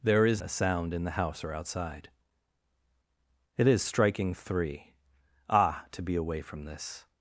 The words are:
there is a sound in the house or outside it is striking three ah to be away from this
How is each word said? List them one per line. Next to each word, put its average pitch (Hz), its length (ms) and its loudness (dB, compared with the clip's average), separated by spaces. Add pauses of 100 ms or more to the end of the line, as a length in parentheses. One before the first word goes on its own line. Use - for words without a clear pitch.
there 107 240 6
is 110 180 2
a 87 60 -8
sound 87 460 0
in 85 100 -2
the 87 80 -2
house 82 320 -4
or 78 80 -6
outside 78 600 -8 (1500)
it 123 100 6
is 123 140 6
striking 101 540 2
three 87 580 -4 (560)
ah 92 420 2
to - 120 -10
be 87 120 -2
away 80 260 -2
from 76 240 -12
this - 420 -12 (140)